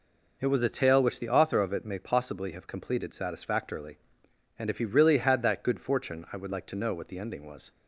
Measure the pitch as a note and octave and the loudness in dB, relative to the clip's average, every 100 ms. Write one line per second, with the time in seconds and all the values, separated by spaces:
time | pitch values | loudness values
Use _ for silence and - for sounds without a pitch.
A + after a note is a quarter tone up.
0 | _ _ _ _ C3+ C3+ A#2 - C3 C3+ | _ _ _ _ 0 2 2 4 6 6
1 | B2+ - A2+ B2+ D#3+ A2+ F#2+ F#2+ G#2+ F#2+ | 4 0 2 4 4 2 2 -2 -4 -6
2 | - B2 - F#2 F#2+ F#2 - G2+ - B2 | 0 0 0 -6 -6 -6 -10 -10 -4 -4
3 | F2+ - F#2 E2+ - A2 - D#2+ D2+ D2 | -4 -6 -6 -6 -4 -4 -2 -8 -8 -16
4 | _ _ _ _ _ - G#2+ - A2 A#2 | _ _ _ _ _ -6 -4 -2 2 6
5 | D#3+ C#3 C3+ C3 A#2 G2+ - A2+ - C#3 | 6 6 2 2 2 0 -2 -2 -2 -2
6 | - D#2+ - G2 F#2+ F#2+ - G2+ A2+ F2 | -2 -10 -8 -8 -6 -6 -6 -4 -2 -4
7 | E2 F2+ A2 E2 D2 D2 - _ | -6 -8 -8 -8 -10 -14 -16 _